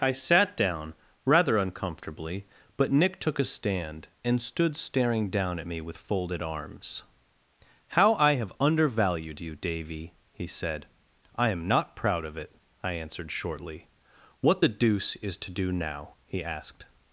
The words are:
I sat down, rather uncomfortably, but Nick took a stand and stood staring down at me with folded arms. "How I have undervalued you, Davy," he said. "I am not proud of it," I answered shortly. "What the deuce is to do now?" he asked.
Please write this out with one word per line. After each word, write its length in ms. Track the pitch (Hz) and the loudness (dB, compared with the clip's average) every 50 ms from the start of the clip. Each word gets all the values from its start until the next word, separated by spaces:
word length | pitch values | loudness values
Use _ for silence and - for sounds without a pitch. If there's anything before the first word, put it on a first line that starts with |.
| 139 | 2
I 100 | 131 131 | 2 0
sat 440 | - - - 170 180 202 - - | 0 2 4 6 6 6 2 0
down, 380 | - 104 92 85 78 78 80 82 _ _ _ _ _ _ | 0 0 0 0 -2 -6 -8 -12 _ _ _ _ _ _
rather 340 | 131 147 170 175 147 113 104 | 4 4 4 6 4 2 2
uncomfortably, 880 | 95 95 92 - - 90 80 - - - 78 - 80 80 90 98 - _ _ - _ _ _ | 2 0 -2 -2 -4 -4 -4 -6 -10 -10 -8 -8 -6 -6 -6 -6 -8 _ _ -20 _ _ _
but 160 | - 139 123 | 0 2 4
Nick 280 | 135 143 175 185 185 - | 6 4 4 4 0 -2
took 180 | - 160 143 | -4 -2 0
a 80 | - 131 | 0 -2
stand 640 | - - - - 104 98 92 82 78 78 78 - - _ _ - | -2 -2 -2 -2 -2 0 0 -4 -6 -8 -10 -14 -16 _ _ 0
and 160 | 120 123 123 | 0 0 2
stood 340 | - - - - 170 165 147 | 0 -2 -2 0 0 0 0
staring 540 | - - - - 135 123 120 117 110 107 95 | -2 -4 -2 0 0 2 2 2 0 0 0
down 300 | 92 98 95 92 87 85 | 0 0 0 0 -2 -4
at 80 | 80 | -4
me 120 | 85 85 82 | -6 -6 -6
with 260 | 80 82 80 - - | -6 -8 -10 -12 -4
folded 360 | - 104 95 90 87 90 80 | -2 0 0 0 -2 -2 -4
arms. 640 | 85 80 80 76 73 82 85 82 - - - - - _ _ _ _ _ _ _ _ _ _ _ - _ _ _ _ _ | -4 -4 -4 -6 -6 -8 -12 -10 -8 -8 -8 -8 -12 _ _ _ _ _ _ _ _ _ _ _ -20 _ _ _ _ _
"How 260 | - 170 190 214 226 | 2 4 4 4 6
I 180 | 160 151 147 147 | 4 4 4 4
have 180 | 127 113 92 - _ | 2 -2 -4 -2 _
undervalued 800 | 139 151 160 156 160 143 113 110 104 92 87 82 80 80 78 76 | 2 4 4 4 2 2 4 4 4 4 2 0 -4 -8 -8 -8
you, 160 | 85 82 78 | -8 -8 -8
Davy," 600 | 76 - 87 82 82 80 78 80 78 80 82 _ _ _ _ _ | -4 -4 -2 -2 -2 -4 -6 -8 -8 -8 -10 _ _ _ _ _
he 140 | - 92 | -8 -8
said. 400 | 82 - - - 82 78 76 - _ _ _ _ _ _ _ _ - - | -6 -6 -4 -4 -4 -4 -4 -8 _ _ _ _ _ _ _ _ -14 -2
"I 140 | - 123 113 | 0 0 0
am 180 | 98 85 82 | 0 0 0
not 280 | 92 113 143 160 - _ | 2 2 2 2 -2 _
proud 300 | - - 107 90 85 80 | -2 0 0 0 0 -4
of 100 | 78 76 | -6 -8
it," 200 | 80 - - _ _ _ _ _ _ | -8 -10 -10 _ _ _ _ _ _
I 120 | - 92 90 | -6 -6 -4
answered 380 | 82 80 80 - - 82 78 | -4 -6 -8 -8 -10 -8 -8
shortly. 580 | - - - 90 78 71 85 85 78 80 - _ _ _ _ _ _ - - - _ _ | -8 -6 -4 -6 -6 -6 -8 -10 -12 -12 -16 _ _ _ _ _ _ -20 -20 -20 _ _
"What 240 | - 143 185 180 | 2 2 4 4
the 80 | 175 139 | 2 2
deuce 480 | 107 - 120 113 104 98 - - - | 4 4 4 4 4 4 0 -4 -6
is 200 | - - 101 87 - | -6 -6 -6 -6 -6
to 120 | - - | -8 -6
do 220 | 90 101 95 92 | -4 -2 -2 0
now?" 420 | 92 87 82 78 71 73 76 - - _ _ | 0 0 -2 -2 -4 -8 -12 -14 -18 _ _
he 180 | _ - 92 76 | _ -6 -4 -4
asked. 400 | 85 80 76 - - - _ - _ _ _ _ _ | -4 -8 -8 -10 -14 -18 _ -20 _ _ _ _ _